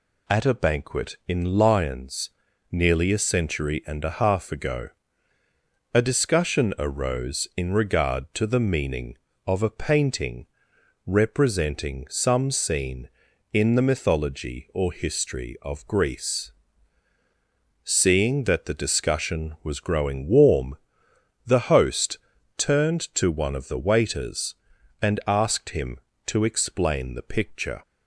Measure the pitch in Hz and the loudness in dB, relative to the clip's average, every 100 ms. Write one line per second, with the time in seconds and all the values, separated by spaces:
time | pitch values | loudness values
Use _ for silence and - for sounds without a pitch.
0 | _ _ _ 104 135 117 80 76 - 71 | _ _ _ 2 2 2 0 0 -4 -6
1 | - - - 87 87 98 110 104 76 64 | -6 -10 -4 -2 2 4 6 4 0 -6
2 | 65 - - _ _ _ _ 87 87 82 | -10 -10 -10 _ _ _ _ 2 4 4
3 | 90 104 - 90 78 - 76 76 - 73 | 2 0 0 0 -2 -4 -4 -4 -6 -6
4 | 76 - 107 95 - 73 69 62 53 _ | -6 0 0 0 -4 -6 -6 -6 -8 _
5 | _ _ _ _ _ _ _ _ _ 120 | _ _ _ _ _ _ _ _ _ 0
6 | 123 123 - 165 175 - 113 - 71 69 | 2 -2 2 2 2 0 0 0 -4 -2
7 | 65 64 62 - - - 90 101 104 85 | -4 -4 -6 -8 -8 -4 0 0 2 2
8 | 71 65 65 - 110 123 110 82 67 64 | 2 -2 -6 -6 0 0 2 0 -2 -6
9 | 60 - _ _ - 95 110 - - 151 | -8 -14 _ _ -4 -2 -2 -2 0 2
10 | 143 - 64 58 - _ _ _ _ _ | 2 -2 -6 -8 -16 _ _ _ _ _
11 | - 98 110 - 139 90 76 71 71 67 | 0 2 2 2 0 2 -2 -4 -6 -8
12 | - - - 127 135 135 - 76 65 64 | -10 -4 0 2 0 -2 -2 -2 -4 -8
13 | 65 _ _ _ _ 107 110 120 131 131 | -14 _ _ _ _ 2 4 4 4 2
14 | - 80 73 67 62 62 - 92 92 - | 2 2 0 -6 -10 -12 -10 -4 -2 -2
15 | - - - 64 60 58 73 71 - 101 | -6 -4 -6 -8 -10 -10 -10 -10 -2 0
16 | 76 58 - - - _ _ _ _ _ | 0 -2 -8 -8 -10 _ _ _ _ _
17 | _ _ _ _ _ _ _ _ - - | _ _ _ _ _ _ _ _ -4 2
18 | 92 92 110 139 113 85 - 78 71 - | 4 4 4 0 0 0 -2 -6 -4 -2
19 | - 76 - 82 78 78 78 71 - 80 | 0 -2 -2 -4 -6 -8 -8 -6 -2 -2
20 | 71 67 71 127 147 73 65 69 _ _ | -2 -4 2 6 8 6 -2 -12 _ _
21 | _ _ _ _ - 123 - 156 69 - | _ _ _ _ 0 0 6 4 4 0
22 | - - _ _ _ - - 147 151 165 | -6 -8 _ _ _ -6 0 2 2 -2
23 | - - 92 78 71 69 - 65 80 113 | -4 0 0 0 -4 -4 -6 -4 2 2
24 | 107 76 60 - - - _ _ _ _ | 2 -4 -6 -8 -10 -12 _ _ _ _
25 | 104 104 - 101 107 - - 80 65 58 | -2 0 0 0 2 -2 -6 -6 -6 -10
26 | _ _ - 107 110 - - - 82 71 | _ _ -4 0 0 -2 -6 -2 0 0
27 | 64 60 - 110 104 - - 57 _ _ | -6 -10 -4 -4 -4 -6 -8 -8 _ _